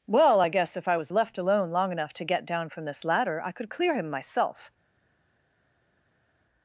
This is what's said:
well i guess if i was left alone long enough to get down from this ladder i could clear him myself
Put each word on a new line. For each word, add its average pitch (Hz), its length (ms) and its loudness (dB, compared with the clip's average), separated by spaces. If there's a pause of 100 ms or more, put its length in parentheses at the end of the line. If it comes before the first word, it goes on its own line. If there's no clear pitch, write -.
well 233 340 6
i 175 80 4
guess 175 300 0
if 170 100 -4
i 175 80 2
was 160 160 -2
left 208 300 -2
alone 185 320 2
long 185 200 0
enough 156 220 -6
to - 120 -10
get 175 200 -2
down 170 240 -4
from 160 160 -12
this 147 180 -8
ladder 170 400 0
i 180 80 -6
could 214 200 -12
clear 339 240 0
him 165 160 -4
myself - 600 -4 (1900)